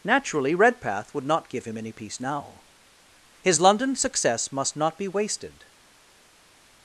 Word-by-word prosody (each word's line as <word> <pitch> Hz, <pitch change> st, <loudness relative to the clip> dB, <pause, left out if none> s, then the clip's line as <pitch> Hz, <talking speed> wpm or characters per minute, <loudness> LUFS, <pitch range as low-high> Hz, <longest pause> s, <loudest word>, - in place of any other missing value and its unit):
Naturally 175 Hz, -, +1 dB
Redpath 245 Hz, +6 st, +2 dB
would 145 Hz, -2 st, -6 dB
not 155 Hz, +2 st, 0 dB
give 125 Hz, -2 st, -8 dB
him 115 Hz, -1 st, -9 dB
any 110 Hz, 0 st, -10 dB
peace 110 Hz, -2 st, -11 dB
now. 140 Hz, +2 st, -7 dB, 0.8 s
His 180 Hz, -3 st, +5 dB
London 215 Hz, +8 st, +5 dB
success 120 Hz, -, +1 dB
must 135 Hz, +2 st, -2 dB
not 160 Hz, +1 st, -1 dB
be 200 Hz, -1 st, -5 dB
wasted. 205 Hz, +2 st, -5 dB
160 Hz, 140 wpm, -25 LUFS, 135-210 Hz, 0.8 s, His